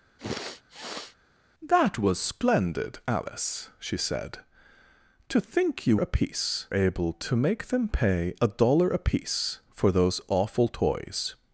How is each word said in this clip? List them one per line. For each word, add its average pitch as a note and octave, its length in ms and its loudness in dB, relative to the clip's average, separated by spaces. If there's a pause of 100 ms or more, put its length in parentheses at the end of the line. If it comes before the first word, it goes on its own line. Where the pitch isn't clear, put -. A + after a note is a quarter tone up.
(1600)
"That E4 340 4
was G2 220 4
splendid, G2+ 880 0
Alice," - 720 -6
she - 180 -6
said. - 440 -6 (880)
"To A3+ 120 2
think - 460 -2
you A2 100 6
apiece - 760 -2
able F#2 380 2
to - 260 -4
make D#3+ 300 -2
them B3+ 220 0
pay F2+ 520 0
a A#2+ 60 4
dollar C#3 420 4
apiece - 720 -2 (100)
for - 220 2
those F2+ 380 2
awful G#2 400 2
toys!" - 680 -4 (180)